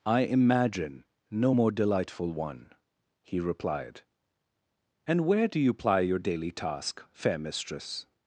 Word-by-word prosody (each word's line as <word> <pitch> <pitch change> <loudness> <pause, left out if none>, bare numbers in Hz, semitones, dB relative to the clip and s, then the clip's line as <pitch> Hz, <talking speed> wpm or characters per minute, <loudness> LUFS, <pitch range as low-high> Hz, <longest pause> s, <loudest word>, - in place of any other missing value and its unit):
"I 115 +4 +4
imagine 125 - +2 0.2
no 120 +5 +3
more 120 -3 +5
delightful 95 -5 -1
one," 75 -6 -8 0.5
he 90 - -5
replied; 85 0 -4 1.1
"and 165 +1 +2
where 210 +6 +4
do 170 -8 -3
you 130 -4 +4
ply 95 -4 +2
your 90 +1 +1
daily 85 -2 -3
task, - - -5
fair - - -1
mistress? 75 0 -6
105 Hz, 130 wpm, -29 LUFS, 85-125 Hz, 1.1 s, more